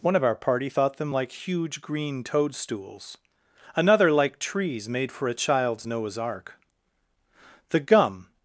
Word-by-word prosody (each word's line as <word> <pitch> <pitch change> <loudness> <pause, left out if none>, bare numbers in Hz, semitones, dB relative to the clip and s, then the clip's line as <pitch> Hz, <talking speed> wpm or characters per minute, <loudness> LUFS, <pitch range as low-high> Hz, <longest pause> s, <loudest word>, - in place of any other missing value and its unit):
One 175 +2 +2
of 185 - +3
our 110 - +3
party 130 +2 -1
thought 135 0 0
them 150 -2 -5
like 130 +5 -4
huge 165 -5 -3
green 150 -4 -5
toadstools, 145 -8 -4 0.6
another 195 +1 +6
like 145 -2 +3
trees 160 - -4
made 125 +2 -3
for 135 - -5
a 120 - -1
child's 120 -3 0
Noah's 115 -2 -5
Ark. 115 +1 -7 1.1
The 165 - +3
gum 120 - +4
135 Hz, 150 wpm, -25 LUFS, 120-155 Hz, 1.1 s, another